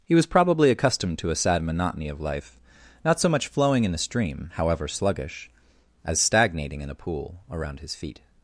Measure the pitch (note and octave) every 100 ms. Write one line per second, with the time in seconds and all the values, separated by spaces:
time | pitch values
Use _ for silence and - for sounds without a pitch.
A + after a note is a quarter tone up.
0 | _ E3 D#3+ F#3 F3+ D#3+ D3 A2+ - -
1 | F#2+ D#2 E2+ D#2 F#2+ F2 D#2+ E2 F2+ -
2 | D2+ D2 D2+ C#2+ - _ _ - - _
3 | D#3+ E3 F3+ D3+ - - C#3 C3 G#2+ E2
4 | - A#2+ F#2 C2+ C#2 - E2 D#2+ D2 -
5 | G2 E2+ C#2+ - - _ _ _ _ _
6 | - E2 - A2 A2+ E2+ C#2+ D2 C#2+ C#2
7 | - D2+ C#2 F2+ - E2 D2 C#2 - -
8 | D2+ - _ _